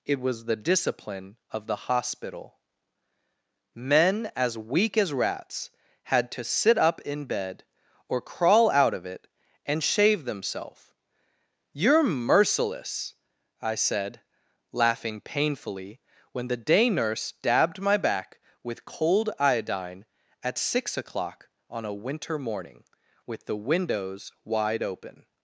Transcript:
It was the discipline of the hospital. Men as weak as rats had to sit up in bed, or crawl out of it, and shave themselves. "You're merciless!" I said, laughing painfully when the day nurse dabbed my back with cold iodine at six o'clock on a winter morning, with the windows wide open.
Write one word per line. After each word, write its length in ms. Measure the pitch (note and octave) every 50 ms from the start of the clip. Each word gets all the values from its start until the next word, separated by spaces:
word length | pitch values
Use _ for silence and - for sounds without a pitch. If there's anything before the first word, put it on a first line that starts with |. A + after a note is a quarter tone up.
| _
It 140 | - C#3+ C3
was 260 | B2 C3 B2 A2+ A2+
the 100 | A2+ A2+
discipline 800 | G#2+ G#2+ D#3 F#3+ F3+ - C#3 A#2 - - A2 G2 F#2+ F#2+ F#2+ A2+ _ _ _
of 160 | - A2 G#2
the 80 | A2+ G#2+
hospital. 800 | G2+ - - B2+ B2 B2 - - _ - G2 F2+ E2+ - - _ _ _ _ _ _ _ _ _ _ _ _ _ _ _ _ _ _ _ _ _ _ _ _ _
Men 560 | A#2 B2 C3 C#3+ D3+ E3 F#3 G3 A3 A#3 - _
as 220 | - B2+ B2 A2
weak 400 | A2+ A2 A2 B2+ E3+ G#3+ G#3+ -
as 160 | A3 G3+ E3 D3
rats 560 | B2+ A2+ G2+ F2+ - - _ - - - - _ _ _ _ _ _ _
had 260 | - C3+ B2+ B2 -
to 120 | - - A2+
sit 340 | - - - - G#3+ A#3
up 240 | G#3 E3 E3 E3+ -
in 240 | - C#3+ C#3+ D3 C#3+
bed, 380 | A#2+ A#2 G2+ F#2+ F#2+ F#2+ - _ _ _ _ _ _ _ _ _ _
or 100 | - B2
crawl 500 | - - - - F3 F3 G3+ A3+ A#3 G#3
out 220 | - C#3+ C#3 A#2 G#2
of 120 | F#2 F2
it, 220 | F2+ A2 - _ _ _ _ _ _ _ _ _
and 180 | - D3+ D#3+ D3+
shave 420 | - - - G#3 G#3+ G#3+ F3+ C3+
themselves. 680 | B2 G#2+ G2 F#2+ - - F#2+ - - _ _ _ _ _ _ _ _ _ _ _ _ _ _ _ _ _ _ _ _
"You're 320 | _ C#3 E3 A#3+ D4 E4 D#4
merciless!" 1120 | A3+ D#3 B2+ A#2 B2 D3+ G3 G#3 - - - B2 G#2 E2+ - - - - - - - _ _ _ _ _ _ _ _ _ _
I 140 | - A2+ A2+
said, 460 | A2 - - A#2 G#2 G2 G2+ A#2+ - _ _ _ _ _ _ _ _ _ _
laughing 500 | - A#2+ A#2+ A#2 A#2 - - A2+ G#2+ G#2
painfully 800 | _ - - C#3+ D3 D3+ D3 - - A2 G2 F#2+ F#2 G2 A2+ _ _ _ _ _ _ _
when 160 | _ B2+ B2 A#2+
the 80 | B2
day 320 | A#2+ A2 - D#3+ G3+ A#3+ B3
nurse 440 | G3+ C#3+ A#2 G#2+ A2 - - - - _
dabbed 380 | - B2 A#2+ C3 D3+ E3+ E3+ -
my 180 | G3 G3+ G3+ G3+
back 420 | D3+ A#2 G2+ F#2+ F#2 _ - _ _ _ _ _ _
with 220 | A#2+ A#2 - _
cold 440 | - - - D#3 E3 F#3 G#3+ A3 G#3 - -
iodine 680 | C#3+ C#3 B2+ A#2 G#2+ A2+ G#2 F#2+ F#2 F2+ F#2 F#2+ G#2 _ _ _ _ _ _ _
at 160 | - C3 - -
six 380 | - - - B3+ - - -
o'clock 540 | C#3 A#2 - - G2+ F2+ F2 F2+ _ - _ _ _ _ _
on 140 | A#2 A#2 A2+
a 100 | G#2+ G#2
winter 440 | G2+ G#2 B2+ D3 D#3 - - D#3+ D3
morning, 460 | C3+ A#2+ G#2+ G2 F2+ D2 A#1+ - _ _ _ _ _ _ _ _ _
with 200 | - A2+ - _
the 100 | - A2
windows 760 | G#2+ G#2 A#2+ D#3+ F#3 F#3 C3+ A2+ G#2 F#2+ F#2+ F#2+ G2 - - _ _ _
wide 380 | G#2+ A2 A2 G#2+ G#2+ A2+ A2+
open. 440 | A2+ G2+ F#2+ _ - G#2 - - _ _ _ _